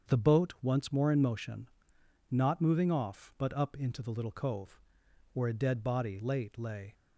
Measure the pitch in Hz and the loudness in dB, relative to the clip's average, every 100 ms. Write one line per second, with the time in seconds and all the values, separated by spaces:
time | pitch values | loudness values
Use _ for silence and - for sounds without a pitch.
0 | - 127 110 156 175 - 127 131 - 139 | 2 2 6 6 4 -4 0 0 0 0
1 | 147 147 131 110 - 107 113 _ _ _ | 4 4 2 0 -8 -12 -14 _ _ _
2 | _ _ _ 127 131 165 160 165 180 160 | _ _ _ 2 2 2 2 4 2 0
3 | 107 - - _ 131 135 143 143 131 - | -2 -8 -20 _ -4 -2 -4 -2 -4 -4
4 | 117 113 113 - 139 104 95 - - _ | -6 -4 -6 -4 -4 -4 -8 -18 -20 _
5 | _ - - 127 120 113 131 123 117 123 | _ -20 -10 -4 -2 0 0 0 -2 -2
6 | 117 98 117 135 107 - 117 107 98 - | -4 -6 -4 -4 -4 -8 -8 -8 -12 -18
7 | _ | _